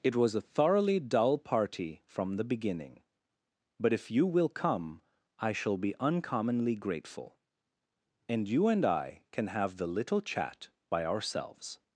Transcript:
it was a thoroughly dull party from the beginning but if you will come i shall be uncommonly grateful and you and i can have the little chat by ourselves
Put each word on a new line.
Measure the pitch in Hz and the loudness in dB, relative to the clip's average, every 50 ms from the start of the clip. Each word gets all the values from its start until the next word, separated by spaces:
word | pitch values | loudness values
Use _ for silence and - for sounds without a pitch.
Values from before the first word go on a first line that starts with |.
| - | 0
it | 131 117 | 2 4
was | 120 120 113 104 | 4 4 4 4
a | 104 | -2
thoroughly | - _ _ - 147 165 190 208 202 202 196 190 | -4 _ _ 4 4 6 4 4 4 2 2 0
dull | 139 117 127 113 113 127 147 | 0 2 2 4 4 4 2
party | 143 _ - 131 113 104 98 - - 90 80 80 - _ | 0 _ 0 2 2 2 0 -2 -6 -6 -6 -8 -12 _
from | _ - - 95 95 98 | _ -4 -4 -2 -2 -2
the | 98 113 | -4 -2
beginning | 120 127 113 110 104 90 82 73 65 62 - _ _ _ _ _ _ _ _ _ _ _ _ _ _ _ _ | -2 -4 -2 -2 -4 -4 -4 -8 -12 -16 -20 _ _ _ _ _ _ _ _ _ _ _ _ _ _ _ _
but | 110 113 113 | 2 2 2
if | 107 - - | 2 -2 0
you | 110 123 170 | 2 2 2
will | 190 165 175 170 151 | 4 4 2 2 2
come | _ - - 170 131 90 85 80 78 - _ _ _ _ _ _ _ | _ -2 0 0 0 0 -4 -8 -12 -14 _ _ _ _ _ _ _
i | - 113 110 104 | -4 -2 -2 -2
shall | - - 110 101 | 0 0 0 0
be | 92 95 101 - - | 0 0 -2 -2 0
uncommonly | 127 143 170 175 170 - 131 113 107 120 120 120 117 120 117 | -2 0 0 0 -2 -2 -2 -2 0 0 0 0 0 0 -2
grateful | 107 - 101 87 76 - - - - 60 - _ _ _ _ _ _ _ _ _ _ _ _ _ _ _ _ _ _ _ - | -2 -2 -4 -4 -4 -6 -12 -14 -14 -14 -14 _ _ _ _ _ _ _ _ _ _ _ _ _ _ _ _ _ _ _ -4
and | 117 113 104 | -4 -4 -2
you | 98 113 147 196 | 0 2 2 2
and | 226 220 202 151 | 2 2 2 2
i | 104 85 76 67 65 - - _ _ | 2 0 0 -2 -6 -12 -18 _ _
can | - - 113 | -4 -4 -4
have | 92 98 110 101 95 92 | -2 0 0 -2 -2 -2
the | 92 90 | -4 -4
little | 85 87 101 120 - 202 208 | -2 -2 -2 -2 0 -2 -2
chat | 196 - - - 80 - - _ - - _ _ _ _ | -2 -4 -4 -4 -4 -6 -8 _ -20 -20 _ _ _ _
by | 85 85 82 | -2 -2 0
ourselves | 80 95 107 - - - 78 65 - - _ - - - _ _ _ _ | -2 -2 -2 -4 -4 -6 -6 -8 -8 -14 _ -16 -16 -16 _ _ _ _